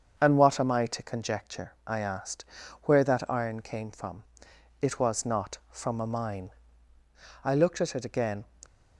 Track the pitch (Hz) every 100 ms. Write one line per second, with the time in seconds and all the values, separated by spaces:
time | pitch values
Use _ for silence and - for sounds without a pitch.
0 | _ _ 147 143 139 - 131 123 117 -
1 | - 117 113 107 - - - _ - 110
2 | 101 95 - - - - - - - 143
3 | 135 127 - 127 117 110 - 113 110 -
4 | 101 90 - - - - _ _ 139 -
5 | 123 110 123 110 95 - _ - 131 113
6 | 113 117 113 98 95 - - _ _ -
7 | _ _ - - 135 139 175 - 175 131
8 | 117 - 113 104 101 _ - _ _